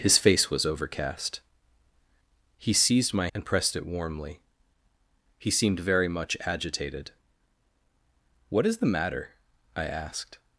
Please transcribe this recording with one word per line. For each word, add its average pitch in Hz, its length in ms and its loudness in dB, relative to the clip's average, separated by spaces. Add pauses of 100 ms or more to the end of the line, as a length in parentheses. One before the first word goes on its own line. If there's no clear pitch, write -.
His 101 160 6
face - 320 4
was 69 160 -2
overcast. 73 760 -6 (1160)
He - 160 -2
seized 123 400 4
my 92 200 0
and 104 100 -6
pressed - 320 0
it 76 120 -6
warmly. 80 560 -6 (960)
He 110 100 -4
seemed 101 300 2
very 92 300 2
much 85 320 -4
agitated. 76 720 -6 (1400)
'What 107 160 4
is 226 100 0
the - 80 -2
matter?' 87 460 -2 (440)
I 80 120 -4
asked. - 500 -8 (220)